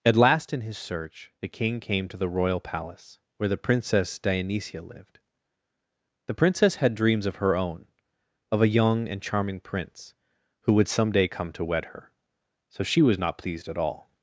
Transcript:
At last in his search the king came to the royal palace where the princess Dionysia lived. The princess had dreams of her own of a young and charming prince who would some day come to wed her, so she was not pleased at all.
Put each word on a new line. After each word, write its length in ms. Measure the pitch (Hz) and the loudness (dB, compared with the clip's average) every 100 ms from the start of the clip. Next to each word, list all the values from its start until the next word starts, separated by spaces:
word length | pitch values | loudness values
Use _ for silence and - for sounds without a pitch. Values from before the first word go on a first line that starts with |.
At 120 | 120 | 4
last 360 | 110 123 160 - | 6 6 4 -2
in 100 | 135 | -8
his 160 | 110 107 | -8 -12
search 540 | - 85 80 - - _ | -8 -6 -8 -14 -20 _
the 80 | 98 | -14
king 300 | - 113 117 | -4 -4 -4
came 280 | - 98 95 | -2 -2 -2
to 100 | 95 | -4
the 120 | 92 | -4
royal 320 | 90 92 90 | 0 0 0
palace 580 | - 82 82 - - - _ _ | -4 -10 -10 -16 -20 -20 _ _
where 120 | 104 | -4
the 80 | 98 | -2
princess 600 | - 123 - 104 92 - | 0 0 2 0 0 -4
Dionysia 640 | 101 92 92 104 - 82 | -2 -2 -2 -4 -6 -14
lived. 380 | 85 - - _ _ _ _ _ _ _ _ _ _ _ - | -14 -20 -20 _ _ _ _ _ _ _ _ _ _ _ -10
The 60 | |
princess 420 | 110 170 180 202 | 2 2 4 2
had 200 | - 131 | 4 0
dreams 300 | 110 113 110 | 2 2 2
of 120 | 98 - | -2 0
her 180 | 95 | 0
own 300 | 87 90 82 - _ _ _ _ _ _ | 2 0 -6 -16 _ _ _ _ _ _
of 100 | 107 | 2
a 60 | 110 | 4
young 400 | 110 113 113 113 | 4 4 2 -4
and 120 | 95 | -8
charming 380 | - 104 101 95 | -4 -2 -2 -6
prince 540 | - 95 - - - _ _ _ _ _ | -6 -6 -6 -14 -20 _ _ _ _ _
who 120 | - | 2
would 140 | 104 101 | 4 4
some 240 | - 110 | 2 2
day 160 | 101 92 | 2 0
come 240 | - 87 | -2 -8
to 120 | 82 | -6
wed 200 | 85 82 | -4 -4
her, 260 | - - _ _ _ _ _ _ _ | -4 -18 _ _ _ _ _ _ _
so 140 | - | -8
she 180 | 95 - | -2 4
was 160 | 139 92 | 4 4
not 200 | 87 - | -2 -4
pleased 300 | 95 82 - | -8 -8 -8
at 100 | 82 | -4
all. 320 | 78 - _ _ | -4 -6 _ _